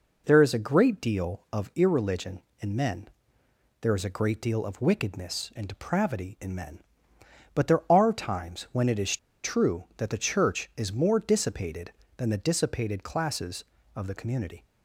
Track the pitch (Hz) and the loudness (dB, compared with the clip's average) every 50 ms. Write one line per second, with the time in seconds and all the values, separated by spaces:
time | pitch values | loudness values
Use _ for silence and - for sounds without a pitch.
0 | _ _ _ _ _ - 147 151 151 131 - 113 107 - 135 170 240 269 214 - | _ _ _ _ _ 6 8 8 8 8 4 -2 -2 4 4 6 6 6 2 0
1 | - 117 104 95 87 87 95 - _ _ - 107 98 - _ 165 180 190 175 135 | -2 0 0 0 0 -2 -4 -8 _ _ -4 -4 -4 -4 _ 2 2 4 4 2
2 | 107 98 92 87 - 92 92 92 _ _ _ _ - 101 101 123 143 120 90 90 | 2 0 -2 -2 -4 -8 -10 -12 _ _ _ _ -4 -4 -2 0 0 -2 -2 -4
3 | 101 - - _ _ _ _ _ _ _ _ _ _ _ _ _ - 117 104 95 | -10 -18 -20 _ _ _ _ _ _ _ _ _ _ _ _ _ 0 0 0 0
4 | 90 101 95 - 107 107 107 - - 120 113 113 107 101 98 - 123 - 214 - | -2 -6 -2 0 0 0 0 -2 -2 -2 -2 -2 -4 -6 -6 -2 0 0 0 0
5 | - 98 - 95 92 - - - - - _ 117 104 95 104 _ - - 175 185 | -2 -6 -4 -8 -10 -8 -8 -10 -10 -10 _ -10 -10 -10 -10 _ -6 -2 0 0
6 | 220 180 123 95 92 92 107 _ 98 95 92 92 - - - - - _ _ _ | 0 0 -2 -6 -8 -10 -12 _ -10 -8 -8 -8 -8 -12 -14 -20 -20 _ _ _
7 | _ _ _ _ - - - - - _ _ 147 139 - 165 - - - 170 190 | _ _ _ _ -20 -20 -20 -20 -20 _ _ -2 2 2 2 2 4 6 6 6
8 | 214 226 220 - - - 98 90 87 90 87 - - - - 120 123 123 117 104 | 6 4 2 -2 -4 -4 -4 -4 -4 -8 -12 -14 -16 -4 0 2 2 2 2 0
9 | 98 - - - _ _ _ _ - - - 240 226 123 87 85 - _ - - | 0 -2 -4 -6 _ _ _ _ -10 -2 0 2 2 2 0 -2 -8 _ -8 -8
10 | 113 104 - 107 - - - 202 175 113 90 - - - _ - 113 92 98 117 | -6 -4 -4 -4 -4 -2 0 2 2 2 0 -2 -10 -10 _ -8 -6 -4 -2 0
11 | 160 196 226 220 - - 214 214 - - - - 98 82 78 85 87 - _ _ | 2 2 2 0 2 2 2 2 2 -4 -4 -4 -8 -8 -8 -10 -12 -14 _ _
12 | - _ _ - 127 113 107 101 - 156 170 - - - - - 117 104 101 101 | -20 _ _ -4 -2 0 0 0 0 0 0 0 -2 -2 -2 -4 -4 -4 -4 -6
13 | - - - 165 160 151 - - - 87 87 - - _ _ _ _ _ _ - | -8 -6 -4 -4 -4 -4 -4 -6 -8 -8 -10 -12 -14 _ _ _ _ _ _ -8
14 | 101 92 95 - - 113 127 127 101 82 - - _ _ _ _ | -8 -8 -8 -6 -6 -4 -4 -4 -4 -6 -10 -14 _ _ _ _